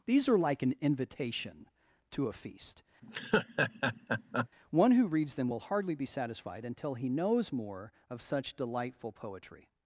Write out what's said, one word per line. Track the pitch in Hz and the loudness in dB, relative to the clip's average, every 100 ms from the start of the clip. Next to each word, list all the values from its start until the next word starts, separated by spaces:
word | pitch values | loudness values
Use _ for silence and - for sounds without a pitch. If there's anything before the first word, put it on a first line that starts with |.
These | - 269 269 | 4 4 6
are | 214 | 4
like | 160 139 | 4 2
an | 127 - | 0 2
invitation | 147 135 127 - 123 - 101 76 73 _ _ _ _ | 2 2 -2 -4 -4 -4 -8 -12 -20 _ _ _ _
to | - 127 | -2 -2
a | |
feast; | - 104 95 - - _ _ - - - 214 - - 131 - 127 - - 107 - 120 120 _ _ | -4 -14 -12 -14 -14 _ _ -12 -10 2 2 2 -2 -2 0 -2 -2 -4 -4 -2 -2 -2 _ _
one | 156 254 | 4 6
who | 247 | 6
reads | 214 156 151 | 4 2 0
them | 131 123 | -2 -2
will | 117 | -2
hardly | - 202 190 | -2 -2 -2
be | 147 135 | -4 -4
satisfied | - 120 113 - 92 | -4 -6 -6 -10 -10
until | 120 123 151 | -10 -6 -6
he | 120 127 | -4 -2
knows | 139 190 240 220 | 0 2 2 0
more | 131 104 95 107 _ _ | -4 -6 -10 -14 _ _
of | 120 | -12
such | - 143 131 - | -4 -4 -4 -6
delightful | 123 120 123 127 113 | -4 -2 -4 -8 -12
poetry. | - 110 92 - 76 _ _ | -10 -12 -12 -16 -20 _ _